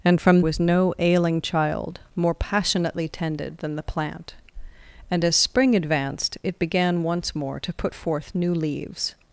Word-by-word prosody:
And 175 -1 +5
from 180 +1 +7
was 160 -2 +1
no 175 +1 +3
ailing 175 -1 +3
child 160 +2 -2
more 170 -1 +1
passionately 175 -5 0
tended 160 0 -6
than 155 -2 -6
the 155 - -6
plant, 155 -1 -7 0.8
and 175 -1 +1
as 170 -1 +4
spring 255 -2 +5
advanced 150 -6 -1
it 190 -1 -4
began 175 0 +1
once 170 -1 -2
more 140 -2 -5
to 175 - -6
put - - -4
forth 155 +1 -5
new 175 -1 0
leaves. 155 -4 -4
170 Hz, 160 wpm, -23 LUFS, 160-175 Hz, 0.8 s, from